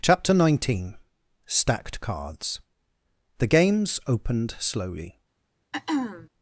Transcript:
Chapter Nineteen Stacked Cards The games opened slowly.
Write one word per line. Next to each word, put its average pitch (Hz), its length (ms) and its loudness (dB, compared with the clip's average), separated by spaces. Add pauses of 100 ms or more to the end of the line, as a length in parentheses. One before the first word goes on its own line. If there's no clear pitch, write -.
Chapter 180 300 4
Nineteen 139 640 2 (480)
Stacked - 540 -2
Cards 73 600 -8 (800)
The 123 80 2
games 196 600 4
opened 117 500 0
slowly. 90 640 -6 (1200)